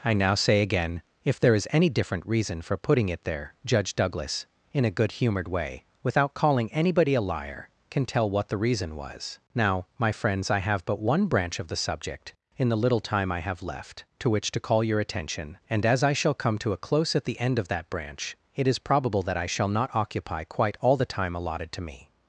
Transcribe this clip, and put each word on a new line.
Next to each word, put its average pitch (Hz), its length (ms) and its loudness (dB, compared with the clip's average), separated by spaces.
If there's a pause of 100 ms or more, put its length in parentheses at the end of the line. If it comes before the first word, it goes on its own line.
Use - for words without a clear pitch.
I 117 100 2
now 98 200 4
say 104 300 4
again, 87 400 -2 (200)
if 139 160 0
there 127 140 6
is 104 180 2
any 170 160 4
different 101 380 -2
reason 101 380 -2
for - 120 -2
putting 120 340 2
it 85 140 -4
there, 76 300 -6 (100)
Judge 107 320 0
Douglas, 87 520 -2 (260)
in 143 100 2
a 107 140 0
good 110 160 2
humored 101 340 0
way, 82 380 -4 (160)
without 143 320 2
calling 131 400 2
anybody 160 400 2
a 123 80 2
liar, 73 480 -6 (220)
can 135 160 0
tell 113 200 2
what 101 220 0
the 113 80 -2
reason 98 380 0
was. 69 420 -12 (160)
Now, 95 320 2 (140)
my 110 120 2
friends, 98 380 -2
I 101 80 2
have 98 280 0
but 101 140 -2
one 143 280 2
branch 92 320 0
of 92 80 -8
the - 80 -6
subject, - 580 -6 (240)
in 123 120 0
the 113 80 0
little 117 240 2
time 95 300 0
I 87 100 -2
have 90 200 -6
left, 76 440 -10 (140)
to - 100 0
which 107 220 0
to - 80 -4
call 113 240 2
your 107 160 0
attention; 82 600 -6 (100)
and, 110 160 0
as 120 160 4
I 143 120 4
shall 147 200 0
come 113 260 0
to 107 140 -2
a 90 40 -2
close - 380 0
at 151 100 0
the 113 140 -4
end 120 200 0
of 95 80 -4
that 87 240 -6
branch, 73 440 -8 (200)
it 131 120 0
is 127 120 2
probable 127 420 2
that 90 160 -2
I 90 80 -2
shall 101 220 -2
not 107 260 -2
occupy 95 520 -4
quite 107 360 -2
all 131 160 4
the 131 80 0
time 92 320 -4
allotted 82 380 -6
to 95 80 -8
me. 73 260 -12 (220)